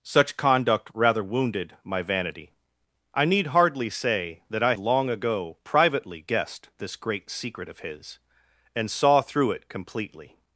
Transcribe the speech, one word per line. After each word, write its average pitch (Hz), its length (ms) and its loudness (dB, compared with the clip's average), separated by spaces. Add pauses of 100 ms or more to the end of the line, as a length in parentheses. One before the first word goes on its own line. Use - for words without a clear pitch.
Such - 340 2
conduct 127 580 2
rather 113 280 2
wounded 98 600 -2
my 92 180 -4
vanity. 87 500 -4 (640)
I 143 120 2
need 185 220 0
hardly 139 420 2
say 92 600 -4
that 110 140 -2
I 123 140 4
long 127 320 0
ago 101 540 -4
privately 139 580 0
guessed - 460 -4 (100)
this - 180 -10
great 104 340 -8
secret 92 380 -10
of 82 120 -18
his, - 400 -14 (560)
and 110 160 -2
saw 143 300 6
through 131 300 0
it - 160 -8
completely. 92 680 -10 (180)